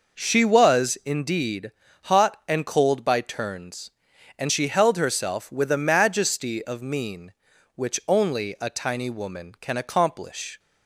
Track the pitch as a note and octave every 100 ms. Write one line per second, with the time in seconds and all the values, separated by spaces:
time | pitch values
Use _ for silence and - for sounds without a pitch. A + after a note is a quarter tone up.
0 | _ - - A3+ A3+ A3 G#3 B2+ B2+ -
1 | C#3+ D3 C#3 F3 A#2+ G2+ G#2+ _ _ _
2 | - F#3+ G#3+ - - D#3 D#3 D#3 C#3 C3+
3 | A#2+ B2 - - G#2+ F#2+ F2+ - - _
4 | _ _ - - C#3 - C#3 F#3+ A3+ F3+
5 | C#3 - G2 G2+ - C3 C#3 C#3+ D3+ E3
6 | G#3+ G3+ F#3+ - B2 A2+ - A#2+ B2+ C#3+
7 | A2+ F2+ F2+ _ _ _ _ - B2 -
8 | - G3+ G3+ B2 G#2 - A#2 - C3 B2
9 | B2 A2+ G2+ F2+ F2 - - B2 - F3+
10 | E3 - F2 - - - _ _